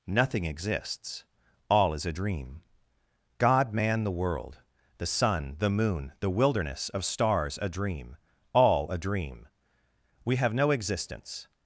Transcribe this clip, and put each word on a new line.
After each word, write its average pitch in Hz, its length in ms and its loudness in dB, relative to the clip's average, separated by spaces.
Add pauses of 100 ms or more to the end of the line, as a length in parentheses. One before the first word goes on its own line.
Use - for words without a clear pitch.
"Nothing 107 380 2
exists; 82 760 -6 (460)
all 98 240 6
is 76 120 -6
a 85 80 -2
dream. 78 480 -6 (760)
God 127 360 4
man 110 300 2
the 104 80 0
world 85 480 -2 (380)
the 87 100 -4
sun, 78 500 0
the 104 120 2
moon, 98 500 0
the 98 100 -2
wilderness 95 600 0
of 95 140 -6
stars 92 560 0
a 101 80 -2
dream, 82 500 -6 (360)
all 90 380 4
a 90 80 -2
dream; 80 480 -4 (760)
we 127 120 0
have 127 180 0
no 139 160 2
existence. 101 800 -4 (180)